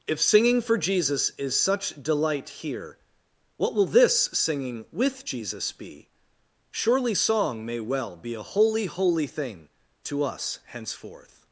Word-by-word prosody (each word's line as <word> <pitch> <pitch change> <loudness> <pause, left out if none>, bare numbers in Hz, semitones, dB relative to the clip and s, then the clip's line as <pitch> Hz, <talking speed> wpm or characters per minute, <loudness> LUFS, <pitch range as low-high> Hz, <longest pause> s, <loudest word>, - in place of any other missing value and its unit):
If 155 - -2
'singing 240 +3 +6
for 230 0 +1
Jesus' 175 -9 +1
is 135 -1 0
such 195 -6 0
delight 150 -1 -1
here, - - -8 0.6
what - - -1
will 405 - +4
this 485 +1 +5
'singing 130 -7 -1
with 265 +7 -1
Jesus' 115 -6 -4
be? - - -16 0.6
Surely 240 -1 +1
song 185 - +1
may 120 0 -5
well 115 -4 -4
be 120 +8 -8
a 110 -2 -9
holy 220 +1 +3
holy 175 -4 0
thing 110 - -8 0.3
to 145 0 -3
us 140 - -3
henceforth. - - -11
155 Hz, 140 wpm, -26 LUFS, -, 0.6 s, singing